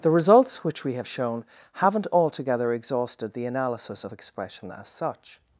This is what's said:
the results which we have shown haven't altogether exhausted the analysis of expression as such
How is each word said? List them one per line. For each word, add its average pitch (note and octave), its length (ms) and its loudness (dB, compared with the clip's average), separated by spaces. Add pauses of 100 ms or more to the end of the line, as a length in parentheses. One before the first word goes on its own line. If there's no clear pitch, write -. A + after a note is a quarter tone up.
the E3 80 2
results F#3 540 6
which D#3 200 -4
we C3 120 -4
have A#2+ 120 -8
shown A#2 380 -4 (300)
haven't G3 400 2
altogether C3 600 2
exhausted A#2 600 -4
the A#2+ 120 -6
analysis B2 600 -4
of G2+ 100 -10
expression - 580 -12
as F#2 200 -14
such - 500 -8 (200)